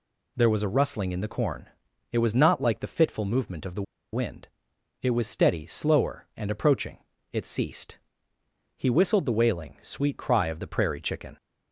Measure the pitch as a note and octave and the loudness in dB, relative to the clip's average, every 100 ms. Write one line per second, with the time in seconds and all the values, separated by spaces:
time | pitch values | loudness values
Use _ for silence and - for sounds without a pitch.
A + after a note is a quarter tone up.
0 | _ _ _ - A#2 G#2+ G2+ A#2 C#3+ - | _ _ _ 2 2 4 0 0 0 0
1 | F#2 F2+ G#2+ - G#2 C2+ - _ _ _ | -2 -2 -4 -2 -2 -4 -12 _ _ _
2 | _ A#2+ A#2 A2+ D#3 F3+ B2+ G#2 - - | _ 0 2 4 4 4 0 -2 -6 2
3 | D#3+ - G2 A#2+ A#2 E2+ F#2 F2+ G2 _ | 2 2 -2 -2 -2 -8 -6 -6 -8 _
4 | _ A#2+ G2 G#1+ - _ _ _ _ _ | _ -6 -6 -8 -20 _ _ _ _ _
5 | B2+ A#2+ A#2 - D#3+ F2 D#2 - D3+ D3+ | 0 0 0 2 2 2 -4 -2 2 2
6 | E2 B1+ _ - G#2 G#2+ D3+ C3+ D2+ A1+ | 2 -6 _ -8 -4 2 2 2 -2 -10
7 | _ _ _ A2+ - - E2+ - - - | _ _ _ -4 -2 -2 -2 -4 -8 -10
8 | _ _ _ _ _ _ _ _ C3 B2 | _ _ _ _ _ _ _ _ 0 2
9 | F#3+ G3+ C3 G#2+ A#2 F2 D2+ - - - | 4 2 2 2 2 0 -6 -10 -8 -2
10 | C#3+ - - A#2 E2 E2 F#2+ - F#2 D2+ | -2 -2 0 0 2 -4 -6 -2 0 -2
11 | - - C#2 - _ _ _ | -6 -6 -10 -18 _ _ _